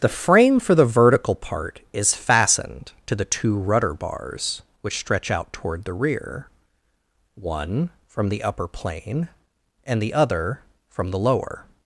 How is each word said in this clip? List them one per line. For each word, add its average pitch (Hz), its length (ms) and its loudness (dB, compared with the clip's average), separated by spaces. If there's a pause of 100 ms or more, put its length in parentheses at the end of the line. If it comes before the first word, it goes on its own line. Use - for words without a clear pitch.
The 127 80 4
frame 247 500 6
for 202 140 2
the 160 120 8
vertical 117 500 4
part - 440 -10 (140)
is 104 220 0
fastened - 760 0 (140)
to - 80 -4
the 101 120 -2
two - 300 0
rudder 101 380 0
bars - 680 -8 (180)
which - 160 -6
stretch - 320 -4
out 90 240 -4
toward 85 320 -6
the 92 80 -6
rear, 135 540 -4 (880)
one 90 560 -4 (160)
from 104 220 -2
the 101 120 -4
upper 101 260 -4
plane, 110 600 -6 (560)
and 117 160 -2
the 107 120 -2
other 117 480 0 (280)
from 92 220 -4
the 95 80 -2
lower. 117 460 -2 (200)